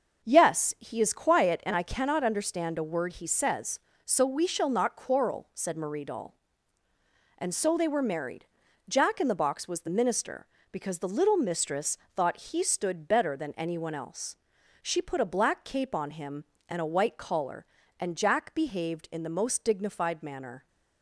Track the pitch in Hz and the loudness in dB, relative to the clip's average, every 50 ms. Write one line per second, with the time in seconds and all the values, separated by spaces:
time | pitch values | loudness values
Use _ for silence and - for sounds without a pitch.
0 | _ _ _ _ _ 220 247 330 330 - - - - - - _ - - - 226 | _ _ _ _ _ 8 8 10 10 10 6 2 -2 -2 -2 _ -14 -8 0 2
1 | 220 202 - - - 311 330 339 214 180 170 - - 170 180 175 175 - - 233 | 2 2 2 0 4 4 6 6 6 4 2 0 0 0 0 0 0 -2 -2 -2
2 | 262 277 302 311 269 226 220 202 202 - - 180 170 165 165 160 160 156 165 170 | 0 0 0 2 2 0 0 0 -4 -4 -4 -4 -4 -2 -2 -4 -4 -2 -2 -2
3 | 175 180 175 - 175 165 - - 285 247 156 107 120 - - - _ _ _ _ | -2 -2 -6 -8 -6 -4 -2 0 2 0 0 -2 -4 -8 -8 -8 _ _ _ _
4 | _ - - - 262 269 262 294 339 - - - 349 285 247 190 185 233 - - | _ -2 2 2 2 2 4 0 0 0 2 0 0 2 2 2 0 0 -2 -8
5 | - - 254 277 254 196 - - - _ _ - - 175 160 160 156 147 151 151 | -2 0 2 2 2 0 -2 -4 -10 _ _ -6 -4 -4 -4 -4 -6 -6 -6 -6
6 | 143 135 127 107 107 - _ _ _ _ _ _ _ _ _ _ _ _ _ _ | -6 -8 -8 -8 -10 -12 _ _ _ _ _ _ _ _ _ _ _ _ _ _
7 | _ _ _ _ _ _ _ _ - 180 170 - - 311 339 330 330 311 277 294 | _ _ _ _ _ _ _ _ -6 -4 -4 0 2 2 4 4 2 2 2 0
8 | 269 226 175 160 139 120 104 - - _ _ _ _ _ _ _ _ - - 262 | 0 0 0 -2 -4 -6 -10 -12 -18 _ _ _ _ _ _ _ _ 0 2 4
9 | 302 392 440 - 349 254 202 160 156 143 151 - - - 175 170 - 160 180 214 | 4 4 2 0 0 0 2 2 2 0 0 -4 -6 -8 -8 -6 -4 -2 0 2
10 | 247 247 220 - - - - - - _ _ _ _ _ - 190 - 196 180 - | 2 2 2 0 -4 -6 -12 -14 -16 _ _ _ _ _ -12 -8 -6 -6 -6 -4
11 | - 180 190 262 381 427 427 359 254 180 165 - - - 143 143 156 - - _ | -4 -4 0 2 4 4 4 4 2 0 0 -2 -2 -2 -2 -4 -4 -4 -6 _
12 | _ _ _ - 175 175 - - - - - 330 370 - - - 220 190 185 165 | _ _ _ 0 0 0 0 -2 -12 -6 -4 -2 0 0 0 0 0 -2 -2 -4
13 | 151 _ 208 240 214 160 139 139 156 147 - - 160 170 175 165 165 160 156 139 | 0 _ 2 4 4 2 -2 -4 -6 -8 -6 -4 -4 -4 -4 -4 -4 -4 -6 -6
14 | 127 - - - - - - _ _ _ _ _ _ _ _ _ _ - - 349 | -8 -10 -12 -12 -12 -12 -12 _ _ _ _ _ _ _ _ _ _ -2 -2 -2
15 | 339 - 359 339 233 170 151 185 214 269 349 - _ - - 269 269 262 - 160 | -2 0 0 0 0 0 2 2 2 2 0 -2 _ -6 -4 -4 -4 -2 -2 -4
16 | 147 151 147 160 143 139 143 147 151 _ _ _ _ - 170 175 165 156 165 185 | -4 -4 -6 -8 -8 -8 -8 -10 -12 _ _ _ _ -8 -4 -4 -4 0 2 2
17 | 208 240 - - - - 190 160 143 127 - - - _ _ _ _ _ _ _ | 2 2 -2 -8 -6 -4 -2 -2 -2 -4 -10 -14 -16 _ _ _ _ _ _ _
18 | 180 175 165 - 208 202 233 311 - - _ 320 320 262 196 180 170 165 165 160 | -6 -6 -4 0 2 2 2 2 -2 -4 _ -2 -2 -2 -2 -4 -2 -2 -4 -6
19 | - - - 165 160 160 165 180 214 254 - - _ 233 214 185 202 202 - - | -8 -10 -8 -6 -6 -4 -2 -2 -2 0 -2 0 _ 0 0 0 -2 -6 -4 -2
20 | 175 170 170 156 - 147 139 135 135 123 120 160 _ _ _ _ _ _ _ _ | -2 -2 -2 -6 -8 -12 -10 -10 -10 -12 -12 -14 _ _ _ _ _ _ _ _